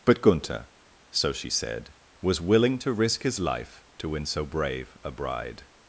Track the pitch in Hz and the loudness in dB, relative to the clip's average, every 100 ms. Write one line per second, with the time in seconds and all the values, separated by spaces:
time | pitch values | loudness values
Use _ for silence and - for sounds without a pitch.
0 | - 120 113 82 - 57 57 _ _ _ | 6 8 6 6 -2 -10 -10 _ _ _
1 | _ - 73 - 60 - 57 57 - - | _ -2 -2 -4 -6 -6 -4 -8 -10 -20
2 | _ _ 92 87 87 110 120 127 139 107 | _ _ -2 0 4 4 4 0 -4 0
3 | 113 - 135 107 82 60 58 - - - | 0 0 -4 -2 -4 -4 -8 -18 -20 -10
4 | 80 76 73 80 73 78 71 65 65 - | -6 -4 -4 -6 -4 -4 -4 -4 -10 -12
5 | 73 64 67 62 60 57 - _ | -12 -8 -6 -6 -8 -14 -20 _